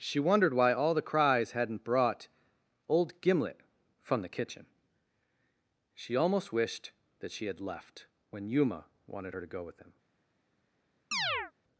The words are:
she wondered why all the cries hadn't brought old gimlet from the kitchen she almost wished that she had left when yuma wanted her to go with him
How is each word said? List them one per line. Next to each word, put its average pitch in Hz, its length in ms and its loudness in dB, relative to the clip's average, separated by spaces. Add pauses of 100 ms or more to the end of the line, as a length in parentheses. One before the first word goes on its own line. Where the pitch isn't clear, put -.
she - 160 -2
wondered 170 360 4
why 123 180 6
all 147 220 2
the 156 120 0
cries 135 440 2
hadn't 117 320 -2
brought 120 440 0 (640)
old 165 320 0
gimlet 151 380 2 (400)
from 117 240 0
the - 60 -10
kitchen - 360 -8 (1300)
she - 220 -8
almost 180 360 0
wished - 400 -2 (280)
that 95 120 -10
she - 140 -8
had 92 160 -6
left - 460 -12 (240)
when 104 180 -8
yuma 117 360 0 (200)
wanted 95 300 -10
her 92 80 -8
to 87 140 -12
go 90 60 -6
with 82 160 -12
him - 140 -20 (1900)